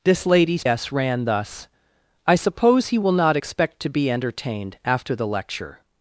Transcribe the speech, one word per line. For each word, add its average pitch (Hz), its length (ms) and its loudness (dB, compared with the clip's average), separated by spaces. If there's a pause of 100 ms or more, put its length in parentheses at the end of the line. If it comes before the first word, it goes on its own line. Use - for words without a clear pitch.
This 185 220 2
lady's. 175 420 2
S. 117 240 -2
ran 131 340 -2
thus: 107 420 -4 (600)
"I 175 80 6
suppose 233 520 2
he 233 120 -2
will 190 120 2
not 165 260 2
expect - 460 -4
to - 80 -6
be 143 220 0
entertained 117 760 -6
after 127 300 -2
the 113 120 -4
lecture." 95 560 -8 (200)